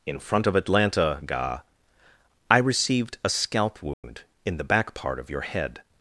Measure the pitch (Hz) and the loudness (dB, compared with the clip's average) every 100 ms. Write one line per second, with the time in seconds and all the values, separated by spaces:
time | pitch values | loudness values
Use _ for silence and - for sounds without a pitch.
0 | - 71 - 107 107 95 - 101 104 98 | -8 -10 0 2 4 2 4 4 4 2
1 | 80 69 73 64 64 62 - _ _ _ | 0 0 -4 -4 -4 -6 -12 _ _ _
2 | _ _ _ _ _ 120 127 127 - 127 | _ _ _ _ _ 4 4 0 0 0
3 | 117 - 98 - - 113 107 - 73 71 | 0 -4 -4 -2 -2 0 0 -2 -8 -8
4 | 60 - - _ - 85 71 104 - - | -12 -18 -20 _ -4 -4 2 2 2 -4
5 | - 65 69 69 - 95 71 - _ _ | -4 -4 -6 -6 -4 -4 -4 -8 _ _